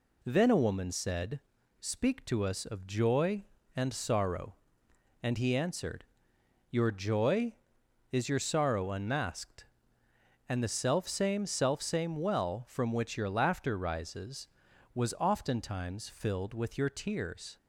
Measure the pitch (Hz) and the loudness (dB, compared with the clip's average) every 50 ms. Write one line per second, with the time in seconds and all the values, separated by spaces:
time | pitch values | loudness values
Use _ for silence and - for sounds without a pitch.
0 | _ _ _ _ _ 127 123 175 226 247 240 170 123 104 98 95 92 90 87 - | _ _ _ _ _ 2 4 6 8 8 8 8 6 4 4 2 -2 -2 -4 -2
1 | - 101 87 87 87 113 139 143 _ _ _ _ _ _ _ _ - - - - | -2 -2 0 0 -2 -4 -6 -10 _ _ _ _ _ _ _ _ -8 -8 -4 0
2 | - 254 262 - - - 131 107 101 95 95 - - - 110 95 95 95 101 107 | 0 0 0 0 -4 -2 0 0 2 0 -2 -4 -6 -8 -8 -8 -8 -4 0 2
3 | 117 113 123 139 160 185 208 202 196 _ _ _ _ _ _ 131 127 131 120 - | 4 4 6 4 2 2 0 -4 -6 _ _ _ _ _ _ -4 -2 -2 -4 -6
4 | - - 120 104 98 92 87 87 90 92 - _ _ _ _ _ _ _ _ _ | -2 0 2 2 2 0 0 -4 -6 -10 -14 _ _ _ _ _ _ _ _ _
5 | _ _ _ _ - 120 120 107 123 123 123 131 160 185 170 - - 87 - - | _ _ _ _ -4 -4 -2 0 0 2 2 2 0 -2 -4 -6 -6 -8 -8 -10
6 | - _ _ _ _ _ _ _ _ _ _ _ _ _ - 120 117 113 107 95 | -16 _ _ _ _ _ _ _ _ _ _ _ _ _ 0 2 2 2 0 0
7 | 95 104 110 104 110 131 180 220 240 233 - _ _ _ _ _ _ _ _ _ | -2 0 2 4 4 4 2 2 0 -2 -6 _ _ _ _ _ _ _ _ _
8 | _ _ - 127 120 - 139 131 - - - 156 147 139 117 101 92 95 98 98 | _ _ -2 -2 0 2 0 0 0 0 2 2 2 4 2 2 0 -2 -2 -2
9 | 98 104 131 151 120 87 - - - _ _ - - _ _ _ _ _ _ _ | -2 -2 -2 -2 -2 -4 -6 -8 -14 _ _ -20 -20 _ _ _ _ _ _ _
10 | _ _ _ _ _ _ _ _ _ - 127 123 117 107 - - - 127 143 180 | _ _ _ _ _ _ _ _ _ -4 -2 0 0 0 -2 0 2 2 2 2
11 | - - - - 196 196 196 208 208 175 - - 139 127 143 - - - - 165 | 0 -4 -2 0 0 0 2 0 -2 -4 0 2 2 2 2 0 -2 -2 -2 -2
12 | 165 165 160 147 160 202 202 131 95 87 90 113 123 - - - 123 117 117 117 | 0 -2 -2 -2 -2 0 0 0 0 0 -2 -6 -8 -8 -2 -2 0 2 2 0
13 | 117 - - 120 107 98 95 117 127 165 185 - - 139 107 92 90 85 82 82 | -2 -2 -2 -2 -2 0 2 2 2 2 0 0 -2 -4 -2 0 -2 -2 -2 -2
14 | 85 - - 95 95 123 135 - - _ _ _ _ _ - - - _ _ 123 | -6 -8 -10 -10 -10 -10 -12 -14 -14 _ _ _ _ _ -20 -20 -20 _ _ 0
15 | 120 113 - - 165 185 208 - - - 127 113 - - 101 92 90 90 92 107 | 0 0 0 0 2 2 2 0 0 -2 -2 -2 -2 -4 -6 -4 -4 -4 -6 -8
16 | - - - - - 110 98 92 92 98 117 113 117 117 - - 139 139 - - | -10 -12 -12 -4 -2 0 0 0 -2 -4 -4 -4 -4 -4 -2 -2 -2 -2 -2 -4
17 | - 202 214 175 104 85 - - - - - _ _ | -6 -4 -4 -2 -4 -6 -8 -10 -14 -16 -16 _ _